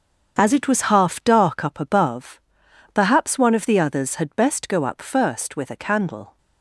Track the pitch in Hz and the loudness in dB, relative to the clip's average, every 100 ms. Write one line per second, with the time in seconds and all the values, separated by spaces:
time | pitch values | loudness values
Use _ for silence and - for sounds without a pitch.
0 | _ _ _ - 202 269 - 247 - 202 | _ _ _ 0 2 2 0 -2 2 2
1 | 180 - - 226 180 - 151 - 147 202 | 2 0 2 4 4 0 -8 -8 -2 2
2 | 151 120 - - _ _ _ _ _ - | 2 -2 -12 -20 _ _ _ _ _ -2
3 | 196 294 - - 240 226 - 202 151 143 | 2 2 0 0 2 2 2 2 2 -2
4 | 135 - 151 - 247 - - 190 131 - | -6 -4 -6 0 -2 -2 -4 -2 -2 -6
5 | - 262 226 113 - - 127 117 - 208 | -4 -2 -2 -4 -10 -8 -10 -10 -4 -2
6 | 190 107 98 _ _ _ | -2 -6 -16 _ _ _